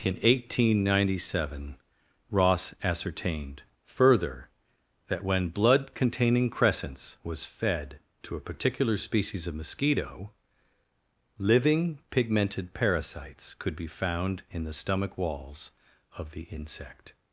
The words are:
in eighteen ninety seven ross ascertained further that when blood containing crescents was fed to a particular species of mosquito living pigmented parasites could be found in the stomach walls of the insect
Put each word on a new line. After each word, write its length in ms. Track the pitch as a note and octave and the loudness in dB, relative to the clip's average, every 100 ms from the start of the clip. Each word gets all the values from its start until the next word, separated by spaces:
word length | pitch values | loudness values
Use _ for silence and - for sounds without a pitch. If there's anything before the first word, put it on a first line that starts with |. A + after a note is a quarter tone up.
in 140 | G2 F#2 | -2 2
eighteen 600 | A2+ B2+ - - A#2 G#2+ | 4 4 0 2 4 4
ninety 480 | G2 G2 G2 F#2+ - | 4 2 2 0 -2
seven 460 | F2+ D2 C#2+ C#2+ C#2 _ _ _ _ _ | -2 -2 -6 -10 -12 _ _ _ _ _
ross 420 | G2+ F#2 F2+ - - | 2 4 4 -2 -4
ascertained 760 | F#2+ E2+ F#2 - F#2 D#2 C#2+ C#2+ - _ | -2 -2 -4 -4 -4 -4 -6 -12 -18 _
further 640 | _ - C3 A#2 D#2 B1+ - _ _ _ _ _ _ | _ 4 6 6 2 -6 -16 _ _ _ _ _ _
that 140 | F2+ | -4
when 260 | F#2+ F#2+ F2+ | 0 0 0
blood 440 | F2+ A2 C3+ C3+ | 2 4 4 2
containing 560 | - B2+ - A#2+ A#2+ B2 | -2 -2 2 2 2 0
crescents 680 | - A2+ - D2 C#2 - - | 4 4 4 -6 -10 -12 -10
was 180 | E2+ D#2+ | -8 -8
fed 560 | - - A2 E2+ C#2+ - _ _ | -8 -4 -2 -2 -4 -14 _ _
to 140 | - E2 | -10 -8
a 40 | |
particular 560 | - E2 C3 - B2 G#2 | -8 -4 -4 0 0 0
species 480 | - A2 F#2 F#2 | 0 0 0 -4
of 120 | E2 D#2 | -6 -6
mosquito 760 | D#2 - C#3+ A#2+ C#2+ - G2+ _ _ _ _ _ _ _ _ _ _ - | -8 -2 0 0 -4 -10 -14 _ _ _ _ _ _ _ _ _ _ -4
living 600 | G2 B2 C#3 D#3 E3+ D3 _ | 4 6 6 2 0 -4 _
pigmented 640 | C3 A2+ G#2+ G2 - F2+ | 0 2 2 2 -2 -8
parasites 800 | - A2+ E2+ - D#2+ C#2+ - - | 0 2 2 0 -8 -12 -14 -16
could 220 | - G2 | -6 -6
be 120 | D#2+ E2 | -4 -8
found 560 | - F#2 E2+ F#2 F#2+ _ | -4 -2 0 -2 -4 _
in 120 | F2 | -6
the 100 | D#2+ | -4
stomach 440 | D#2+ - F#2+ G2 - | -4 -2 -2 -2 -2
walls 540 | E2+ D2 C#2 D2 - _ _ _ _ | -4 -4 -10 -10 -12 _ _ _ _
of 180 | - D#2 | -12 -10
the 120 | - | -10
insect 680 | E2 D#2 D2+ - - - - _ _ | -10 -10 -8 -8 -10 -16 -20 _ _